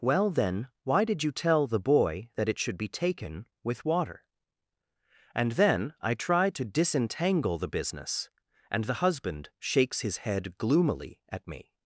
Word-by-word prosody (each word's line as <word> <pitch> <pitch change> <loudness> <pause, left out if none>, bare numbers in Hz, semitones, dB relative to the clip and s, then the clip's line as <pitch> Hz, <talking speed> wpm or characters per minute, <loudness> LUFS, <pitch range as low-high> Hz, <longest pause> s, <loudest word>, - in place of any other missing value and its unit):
Well, 185 - +3
then, 105 - -1
why 195 +11 +4
did 215 -9 -1
you 150 - +1
tell 155 0 +3
the 115 -3 0
boy 115 -3 +2
that 110 0 0
it 110 - 0
should - - -2
be 110 - -4
taken 115 - -4 0.2
with 120 +5 -4
water? 165 +2 -1 1.1
And 120 0 +1
then 185 - +3
I 115 +2 0
try 175 - +3
to 130 -9 -5
disentangle 150 - +1
the - - -3
business, - - -4 0.4
and 110 - 0
the - - -1
husband 120 - -1
shakes 130 -1 +2
his 105 -7 -2
head 95 -4 -4
gloomily 150 +7 +1
at - - -9
me. - - -13
130 Hz, 160 wpm, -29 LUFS, 110-170 Hz, 1.1 s, why